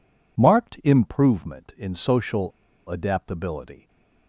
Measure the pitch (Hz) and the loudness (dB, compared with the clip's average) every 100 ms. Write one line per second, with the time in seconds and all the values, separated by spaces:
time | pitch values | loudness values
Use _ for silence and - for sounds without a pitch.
0 | _ _ _ - 131 226 - - 147 139 | _ _ _ 2 4 4 0 -4 2 4
1 | 107 - 139 101 80 67 - _ 95 90 | 2 2 2 2 -6 -16 -20 _ -10 -6
2 | - 123 - 110 92 _ _ _ - 87 | -2 -2 -2 -4 -4 _ _ _ -12 -8
3 | 98 92 - 87 90 76 64 69 _ _ | -4 -4 -4 -8 -8 -8 -12 -20 _ _
4 | _ _ | _ _